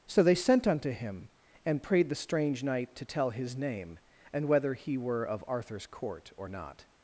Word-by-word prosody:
So 200 - +6
they 180 +1 +8
sent 250 +6 +5
unto 150 -7 +2
him, 105 -7 -9 0.4
and 150 -4 0
prayed 180 -4 +4
the 145 - -2
strange 145 -5 -1
knight 125 -2 -2
to - - -10
tell 135 -5 0
his 125 +1 -6
name, 100 -12 -6 0.3
and 145 +1 -1
whether 145 -2 +4
he 135 +1 -4
were 120 -2 -2
of 105 -3 -4
Arthur's 115 -5 -5
court - - -9
or - - -10
not. - - -12
135 Hz, 195 wpm, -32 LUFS, 120-150 Hz, 0.4 s, they